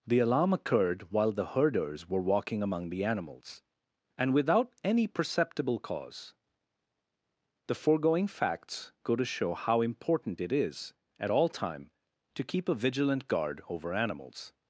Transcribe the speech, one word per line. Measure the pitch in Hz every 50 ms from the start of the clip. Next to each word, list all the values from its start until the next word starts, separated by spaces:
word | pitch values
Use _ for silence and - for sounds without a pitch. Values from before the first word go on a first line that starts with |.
| _
The | 107 120 123
alarm | 120 117 123 139 175 190 190
occurred | - _ - 131 110 95 87 90 95 - -
while | 98 107 107 110
the | 104 104 95
herders | - - 131 143 156 123 95 80 73 76 76 85 85
were | 92 95
walking | 92 92 98 101 - - 113 104 101
among | 101 92 87 87 85
the | 87 92 95
animals, | 107 113 101 87 73 65 64 _ - - - _ _ _ _ _ _ _ _ _ _ _
and | - 131 131 131
without | 147 135 143 175 220 254 - _ _ -
any | 185 226 233 226
perceptible | 202 _ - 156 - - - 165 - - - 139 131 120 110
cause. | - - 90 76 65 62 - - - - _ _ _ _ _ _ _ _ _ _ _ _ _ _ _ _ _ _ _ _ _ _ _ _ _ _ _
The | - 123
foregoing | - - 151 156 156 151 160 160 175 196
facts | 196 - - 120 95 85 - - - - - - - _ _ _
go | - 117
to | 117 127
show | - - - 107 87 85
how | - - - 117 117
important | 117 117 113 _ - - 165 151 _ 113 87 -
it | 90 85
is | 120 147 117 82 69 - - - _ _ _ _ _ _
at | 104 104
all | 104 131 165 165
time | - - - 87 78 71 71 - _ _ _ _ _ _ _ _ _
to | - 135
keep | - - 180 175 -
a | 156
vigilant | 110 110 135 127 135 143 139 139 135 -
guard | - - 85 78 73 73 - - -
over | 90 82 78 85 90
animals. | 101 117 107 82 71 65 60 50 - - - _ _ _